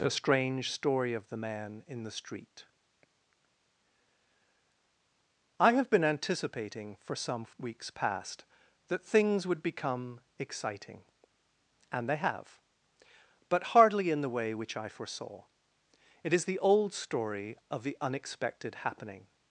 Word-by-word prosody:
A - - +4
STRANGE 130 -2 +2
STORY 130 -4 +1
OF 115 -4 -6
THE 115 - -8
MAN 110 -1 -7
IN 125 -4 -10
THE 110 - -8
STREET 105 - -11 2.9
I 230 - +9
have 255 -1 +2
been 210 -7 +7
anticipating 135 - -2
for - - -6
some 115 -2 -4
weeks 120 -3 -8
past, - - -3 0.4
that 180 - -3
things 210 -3 +4
would 175 -3 -1
become 125 -7 -4 0.2
exciting, 110 -6 -7 0.9
and - - -3
they - - +3
have. - - -3 0.9
But 180 0 +3
hardly 210 -6 +8
in 150 -2 +1
the 140 - -1
way 115 -2 -2
which 115 +1 -6
I 110 0 -6
foresaw. - - -10 0.8
It 165 - -1
is 175 -1 +5
the 190 0 -1
old 200 0 +5
story 105 0 -4
of - - -6
the 140 - -4
unexpected 135 +1 -5
happening. - - -7
130 Hz, 130 wpm, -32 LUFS, 115-180 Hz, 2.9 s, I